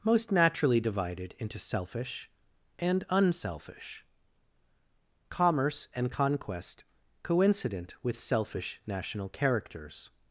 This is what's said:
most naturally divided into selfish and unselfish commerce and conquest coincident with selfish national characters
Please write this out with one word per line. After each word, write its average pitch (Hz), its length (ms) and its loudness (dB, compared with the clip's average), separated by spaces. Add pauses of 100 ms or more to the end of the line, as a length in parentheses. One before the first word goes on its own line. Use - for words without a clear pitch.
most 226 280 4
naturally 160 480 6
divided 92 600 -2
into 107 200 -6
selfish - 720 -4 (480)
and 180 320 0
unselfish 175 920 -2 (1200)
commerce 151 640 0
and 123 200 -2
conquest 139 760 -2 (380)
coincident 170 800 0
with 120 160 -2
selfish - 680 -2
national 98 440 -6
characters 101 800 -4 (200)